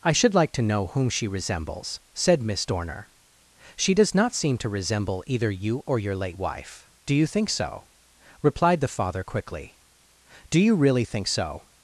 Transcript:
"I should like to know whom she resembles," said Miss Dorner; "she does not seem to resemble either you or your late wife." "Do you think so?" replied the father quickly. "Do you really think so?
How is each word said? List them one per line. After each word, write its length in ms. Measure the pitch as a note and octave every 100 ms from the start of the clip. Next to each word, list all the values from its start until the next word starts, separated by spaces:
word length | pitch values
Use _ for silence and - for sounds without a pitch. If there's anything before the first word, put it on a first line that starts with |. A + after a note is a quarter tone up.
"I 100 | E3+
should 200 | D3+ B3
like 180 | F#3+ D#3
to 100 | -
know 240 | A2 G#2+ F#2+
whom 220 | C3+ B2+
she 180 | - G#2+
resembles," 720 | F#2+ - F2 D#2 - - - _
said 280 | - - E3
Miss 240 | A2 G2
Dorner; 440 | - F2+ E2+ F#2 - _ _ _ _ _ -
"she 180 | - -
does 220 | F#3+ G#3+
not 180 | F#3 A#3+
seem 240 | - D#3 B2
to 100 | A2
resemble 540 | G2+ E2+ G#2+ F#2+ F#2+ -
either 240 | B2 A2
you 320 | F#2+ G#2 B2
or 140 | - B2
your 160 | G2+
late 220 | F#2+ F#2+ F2
wife." 520 | F2+ C2 - - - _
"Do 80 | -
you 140 | C#3+ D#3
think 220 | G#3 G#3+
so?" 360 | - E2+ F2+ - _ _ _ - -
replied 400 | D3 - F3 F3
the 60 | C3+
father 360 | - F#2 F#2
quickly. 540 | - G#2+ - D#2 - _ _ _ _ _ _ - -
"Do 100 | D#3+
you 160 | G#3+
really 300 | G#3 C#3 B2+
think 220 | A2 A2+ F#2
so? 380 | - E2 C#2+ - _